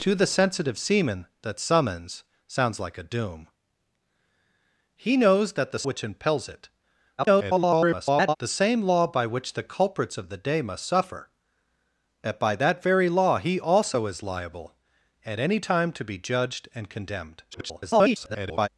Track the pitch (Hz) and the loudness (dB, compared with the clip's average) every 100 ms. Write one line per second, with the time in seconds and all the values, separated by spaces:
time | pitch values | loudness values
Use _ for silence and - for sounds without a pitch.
0 | 190 196 185 - 190 - 143 110 - 202 | 0 2 2 2 2 0 -6 -6 0 2
1 | 147 92 90 _ 110 - - 165 127 87 | 2 -2 -10 _ -12 -10 2 2 2 -4
2 | 85 - _ _ _ - 123 107 90 - | -12 -16 _ _ _ 0 0 0 -8 -8
3 | 85 120 107 80 80 _ _ _ _ _ | -8 -6 -6 -10 -18 _ _ _ _ _
4 | _ _ _ _ _ _ _ _ _ _ | _ _ _ _ _ _ _ _ _ _
5 | 214 262 214 190 214 - 131 131 139 123 | 0 4 6 4 2 -2 -4 -2 -4 -4
6 | 117 95 156 147 - - - _ _ _ | -8 -4 -2 -2 -4 -16 -20 _ _ _
7 | _ - - 196 202 180 175 165 170 - | _ -2 4 4 4 2 4 4 4 2
8 | - 139 - 151 117 - 202 240 190 175 | 2 2 2 0 -2 0 2 2 2 2
9 | 170 131 117 123 - - - - 190 - | 2 0 -2 -4 -6 -8 -10 0 0 0
10 | 120 - 92 98 135 156 113 90 - 180 | -6 -6 -12 -8 -2 -2 -4 -8 0 0
11 | - 78 - _ _ _ _ _ _ _ | 0 -12 -16 _ _ _ _ _ _ _
12 | _ _ 110 - 110 104 143 180 185 190 | _ _ -8 -2 0 2 0 0 0 2
13 | 180 175 185 113 147 185 160 190 208 123 | 2 2 2 2 0 -2 2 2 2 -2
14 | 107 90 101 90 87 87 78 _ _ _ | -2 -6 -8 -8 -8 -12 -16 _ _ _
15 | _ _ - 104 147 214 - 175 170 - | _ _ -10 -4 -2 -2 0 0 0 -4
16 | 110 95 - 123 127 - - 120 104 113 | -8 -8 -2 -2 -2 -6 -12 -14 -10 -10
17 | 98 98 80 - _ - - - 92 226 | -8 -8 -10 -18 _ -16 -14 -12 0 4
18 | 208 214 - 107 98 - 104 | 4 2 -6 -8 -6 -2 -2